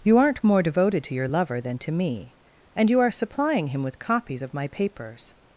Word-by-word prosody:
You 220 +3 +7
aren't 270 -1 +4
more 200 -3 +5
devoted 180 +1 +2
to 155 - -7
your 130 0 -2
lover 150 -4 -1
than 125 0 -6
to 155 +3 -5
me, 130 - -4 0.4
and 220 0 +3
you 250 +1 +5
are 245 -1 +4
supplying 250 - 0
him 135 0 -4
with 130 -1 -6
copies 190 - -2
of 135 0 -9
my 140 0 -4
papers." 120 - -6
170 Hz, 215 wpm, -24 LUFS, 130-220 Hz, 0.4 s, You